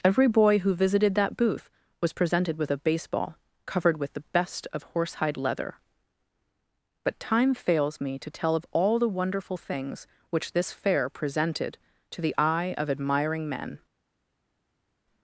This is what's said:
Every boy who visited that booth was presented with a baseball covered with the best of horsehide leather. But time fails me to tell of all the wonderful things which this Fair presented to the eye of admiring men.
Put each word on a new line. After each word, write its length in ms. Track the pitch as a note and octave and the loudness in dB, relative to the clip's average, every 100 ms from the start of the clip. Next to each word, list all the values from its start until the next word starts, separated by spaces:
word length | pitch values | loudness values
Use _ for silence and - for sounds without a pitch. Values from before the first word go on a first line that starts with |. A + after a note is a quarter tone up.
Every 240 | F#3+ G3+ C4 | 4 4 4
boy 320 | A3 G#3+ G#3 | 6 6 4
who 140 | F#3+ | 0
visited 420 | F3+ F#3+ G3 G#3 | 2 2 4 2
that 220 | G3 G3+ - | 2 -2 0
booth 320 | A#3+ D3 - _ _ _ | 0 0 -8 _ _ _
was 120 | E3 | -4
presented 460 | - E3+ F3 F3 D#3 | 0 0 2 0 -2
with 120 | D3 | -2
a 80 | C#3+ | 0
baseball 580 | - D#3+ - - - - _ _ - | 0 -2 -4 -4 -4 -8 _ _ -6
covered 320 | F3+ E3+ D#3 | 2 2 2
with 160 | C#3+ | -6
the 100 | D3 - | -8 -2
best 340 | E3+ F3+ - - | 0 0 -8 -8
of 220 | D3 - | -10 -6
horsehide 420 | E3+ E3 - D#3 D3 | -4 -4 -2 -2 0
leather. 400 | C3 B2 - - _ _ _ _ _ _ _ _ _ _ _ _ | -2 -2 -6 -10 _ _ _ _ _ _ _ _ _ _ _ _
But 160 | - - | -6 -6
time 340 | - A3+ C4 | 0 2 2
fails 460 | B3+ - D#3+ D3 - | 2 2 2 2 -2
me 180 | C#3 C3+ | -6 -6
to 120 | - | -10
tell 260 | - E3 D#3+ | -4 0 0
of 100 | - | 0
all 260 | E3 G3 A#3 | 0 2 2
the 100 | A#3 | 0
wonderful 500 | F#3 F#3 G3 - F3+ | 0 -2 -4 -6 -8
things 500 | - C#3 C3+ - - _ _ | -6 -6 -6 -10 -14 _ _
which 240 | E3 - | -4 0
this 180 | E3+ F3+ | -2 -2
Fair 380 | - G3+ D#3+ B2+ | -2 0 2 0
presented 680 | - D3 C#3+ E3 - - - _ _ _ | -4 -4 0 0 -2 -6 -8 _ _ _
to 100 | - | -4
the 120 | E3 - | -2 2
eye 360 | D#3 E3 F#3 - | 2 2 -2 -4
of 120 | D3 | -2
admiring 580 | C#3 C#3 C#3+ D3+ D#3+ D#3 | -2 0 0 0 -2 -4
men. 320 | C3 - C#2+ _ _ _ _ _ _ _ _ _ _ _ _ _ _ | -6 -8 -12 _ _ _ _ _ _ _ _ _ _ _ _ _ _